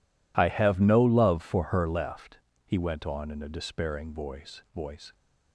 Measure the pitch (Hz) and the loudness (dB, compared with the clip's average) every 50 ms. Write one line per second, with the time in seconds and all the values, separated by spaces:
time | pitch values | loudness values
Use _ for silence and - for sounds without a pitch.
0 | _ _ _ _ _ _ _ - 90 85 - - 107 101 98 90 101 101 107 117 | _ _ _ _ _ _ _ 0 0 2 2 2 2 2 4 4 4 6 6 6
1 | 123 123 117 117 113 98 87 80 - - - 95 85 - - 92 85 82 82 85 | 6 6 4 4 4 4 2 0 -4 -2 -2 -2 -2 0 0 0 0 0 -2 -4
2 | 73 65 60 - - - - _ _ _ _ _ _ _ 110 92 87 85 80 76 | -4 -6 -8 -14 -20 -20 -20 _ _ _ _ _ _ _ -4 -2 -2 -4 -6 -6
3 | - 85 71 73 76 76 76 73 73 73 78 82 - - - - 82 80 73 73 | -6 -8 -6 -6 -8 -8 -10 -10 -10 -10 -10 -10 -10 -10 -6 -6 -4 -4 -4 -6
4 | 78 80 76 78 76 69 67 69 - - - - _ _ _ 92 78 71 76 - | -10 -10 -10 -8 -8 -8 -10 -12 -16 -20 -20 -20 _ _ _ -10 -10 -10 -10 -14
5 | - - _ _ _ _ _ _ _ _ | -20 -20 _ _ _ _ _ _ _ _